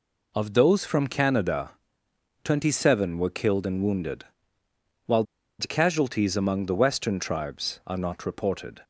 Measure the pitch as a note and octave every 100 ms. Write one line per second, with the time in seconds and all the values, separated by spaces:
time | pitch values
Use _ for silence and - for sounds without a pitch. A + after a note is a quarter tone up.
0 | _ _ _ G#2+ G#2 G#2 D3 G3+ - D3+
1 | C#3 - C3+ C3 F2 D2+ C#2 - _ _
2 | _ _ _ _ - D3 D3+ C3 D3+ A2+
3 | F#2+ E2+ F2+ - A2 G2 F#2+ F#2+ G2+ F#2+
4 | D#2 C2 - _ _ _ _ _ _ _
5 | - A2+ A2 _ _ - A#2+ - F3 D#3
6 | C3 A2 G2+ G2+ G2 G2 F#2+ F#2 C3 -
7 | A#2 F#2+ - D#2+ D2 C2 - - - F#2
8 | F2+ F2 F#2+ - G2+ F2+ - -